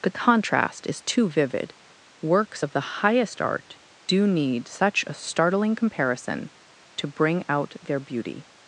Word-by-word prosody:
The 190 - +1
contrast 230 +1 +2
is - - -5
too 235 -5 +2
vivid; 150 -5 -1 0.5
works 185 +3 +1
of 150 -2 -3
the 140 +1 -3
highest 215 +1 +3
art - - -3 0.3
do 200 +1 +4
need 140 -10 +1
such 200 +2 +2
a - - -7
startling 195 +9 +1
comparison 150 - -2 0.5
to - - -3
bring 155 +4 0
out 145 0 -1
their 140 -2 -3
beauty. 125 -4 -8
170 Hz, 145 wpm, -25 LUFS, 145-205 Hz, 0.5 s, do